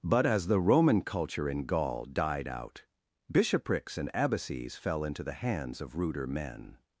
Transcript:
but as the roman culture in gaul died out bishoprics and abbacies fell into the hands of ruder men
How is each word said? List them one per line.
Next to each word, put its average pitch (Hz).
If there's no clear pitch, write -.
but 117
as 104
the 98
roman 120
culture 78
in 71
gaul 64
died 71
out 60
bishoprics -
and 73
abbacies 87
fell 78
into 76
the 71
hands 73
of 67
ruder 76
men 62